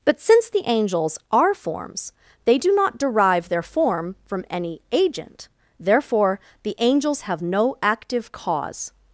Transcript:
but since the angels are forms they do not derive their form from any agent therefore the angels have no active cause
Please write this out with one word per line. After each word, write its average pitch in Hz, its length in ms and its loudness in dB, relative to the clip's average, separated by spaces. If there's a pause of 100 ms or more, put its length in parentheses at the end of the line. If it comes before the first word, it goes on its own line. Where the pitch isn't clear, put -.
but 302 140 2
since 453 300 4
the 403 160 -4
angels 185 520 0 (140)
are 311 220 4
forms - 600 -10 (320)
they 247 120 4
do 359 160 0
not 392 240 0
derive 196 520 2
their 170 120 -2
form 180 540 -2 (100)
from 185 240 -8
any 170 320 -6 (100)
agent - 560 -2 (320)
therefore 202 600 2 (240)
the 214 160 -6
angels 277 420 2
have 170 220 -6
no 196 400 0
active 226 500 -4
cause - 600 -6 (220)